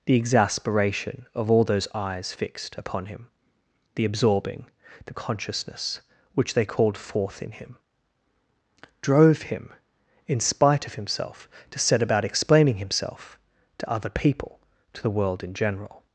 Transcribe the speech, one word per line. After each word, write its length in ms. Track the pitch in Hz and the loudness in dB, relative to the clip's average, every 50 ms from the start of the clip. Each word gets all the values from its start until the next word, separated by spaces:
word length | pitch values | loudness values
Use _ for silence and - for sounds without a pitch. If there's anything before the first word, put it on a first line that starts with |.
| _ | _
The 100 | - 131 | 4 2
exasperation 1080 | 120 117 120 120 117 104 98 - - _ 117 104 107 101 101 101 - - 104 101 - 123 _ _ | 2 4 4 4 4 4 4 0 -6 _ -2 0 0 0 0 -2 -4 -8 -8 -12 -12 -18 _ _
of 160 | 120 110 107 | -6 2 4
all 120 | 113 113 113 | 4 4 6
those 240 | 110 104 98 - - - | 4 0 -2 -2 -4 -6
eyes 400 | 107 101 95 92 92 90 - | -6 -6 -6 -6 -8 -10 -12
fixed 460 | - - 104 - _ - - - - | -6 -6 -8 -8 _ -14 -16 -14 -14
upon 300 | - - - - 95 92 | -14 -10 -8 -8 -8 -8
him, 200 | 104 107 - 120 _ _ _ _ _ _ _ _ _ _ _ _ _ _ | -8 -12 -14 -16 _ _ _ _ _ _ _ _ _ _ _ _ _ _
the 80 | - 113 | -2 -2
absorbing, 640 | 104 104 104 127 113 101 98 - - - - - - _ _ _ - - - - | -2 0 2 4 4 4 2 0 -4 -10 -10 -16 -20 _ _ _ -20 -20 -20 -18
the 80 | - - | -14 -14
consciousness 880 | - - - 113 101 - - 101 - - - - - - - - - _ _ _ _ _ _ _ | -10 -6 -6 -6 -6 -6 -8 -8 -8 -10 -10 -12 -10 -10 -10 -10 -10 _ _ _ _ _ _ _
which 200 | - 127 - - | -2 -2 0 0
they 120 | 123 110 | 0 0
called 320 | - - - 113 107 101 - | 0 2 2 2 2 2 -4
forth 420 | - - - 107 98 98 - - | -14 -6 -4 -4 -4 -4 -6 -12
in 120 | - - | -14 -14
him, 240 | - - - - 123 _ _ _ _ _ _ _ _ _ _ _ _ _ _ _ _ _ _ _ _ _ - _ _ _ | -12 -16 -18 -18 -18 _ _ _ _ _ _ _ _ _ _ _ _ _ _ _ _ _ _ _ _ _ -20 _ _ _
drove 400 | - 139 135 147 160 160 151 - | 0 2 6 8 8 8 6 4
him, 300 | - - 113 - - - - _ _ _ _ _ _ _ _ _ _ | -2 -8 -8 -8 -8 -16 -20 _ _ _ _ _ _ _ _ _ _
in 140 | - 147 117 | -4 -2 -2
spite 480 | - - - _ 143 143 147 143 - - | 0 -2 2 _ 4 4 4 2 -2 -8
of 80 | - | -10
himself, 520 | - 104 - - - - - - - - _ _ - - _ | -10 -8 -8 -6 -6 -6 -8 -10 -18 -20 _ _ -20 -20 _
to 80 | - 131 | -8 -4
set 240 | - - 135 113 | 0 2 2 2
about 220 | - 92 110 104 104 | 2 2 2 0 0
explaining 540 | - - - - - 156 156 151 139 113 95 | -2 -4 -4 2 6 6 6 6 6 2 0
himself 600 | 101 95 - - - - - - - - - _ _ _ _ _ _ _ _ - | -4 -4 -4 -4 -4 -6 -10 -12 -20 -20 -20 _ _ _ _ _ _ _ _ -12
to 120 | - - | -6 -6
other 200 | 117 110 - 113 | -6 -4 -6 -4
people, 480 | _ - - 147 135 - - - - _ _ _ _ _ _ _ - | _ 2 2 2 2 2 -8 -14 -16 _ _ _ _ _ _ _ -16
to 100 | - - | -4 -2
the 60 | 117 | -2
world 340 | 101 104 101 95 92 92 - | 0 2 0 0 -2 -4 -8
in 100 | 90 92 | -10 -4
general. 480 | - 110 104 98 95 101 - - - _ _ | -2 -2 -2 -2 -4 -10 -16 -18 -20 _ _